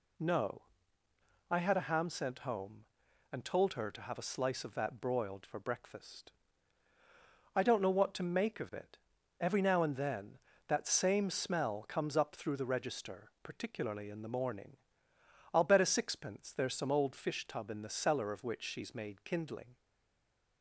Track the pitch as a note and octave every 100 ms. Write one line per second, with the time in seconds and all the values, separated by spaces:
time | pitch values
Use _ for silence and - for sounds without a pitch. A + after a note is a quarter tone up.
0 | _ _ D#3+ E3+ G2+ - _ _ _ _
1 | _ _ _ _ _ F3 F3 F#3+ D#3 D#3+
2 | E3+ - C#3 B2+ C3+ G#2+ G2 G#2+ - _
3 | _ _ _ C3 - F3+ F#3+ - G#2+ G2
4 | G2 B2 - - C3 B2+ A#2+ - A2 B2
5 | B2+ B2+ G2+ G2 - G#2+ A2 A#2+ - G#2
6 | - - - _ _ _ _ _ _ _
7 | - - - _ _ F#3+ F#3+ A3 F#3+ F#3
8 | G3 - F3+ F3+ A3 - A#2 G2+ - -
9 | _ _ _ _ F3 G3+ F#3+ F#3 D#3 C3
10 | C#3+ A2+ G#2 A#2+ _ _ - D3 - -
11 | F#3 G3+ G3 - - E3+ B2+ G#2 - -
12 | D3+ D#3 D3 - - C#3 B2 B2+ A#2 -
13 | - F#2 - _ - - A#3 - B2 G#2
14 | G#2 G#2 A2 B2+ B2+ G2+ - - _ _
15 | _ _ _ - - E3 E3+ G3 F#3 -
16 | - - C3 G2+ - - C3 - C3+ D3
17 | C#3 - - - - B2+ G#2 G#2+ G#2+ -
18 | E3 D3 G#2 G2+ B2 G#2+ - - G#2 A#2
19 | G#2+ G2 - F3 D3+ A#2+ A#2 B2 _ _
20 | _ _ _ _ _ _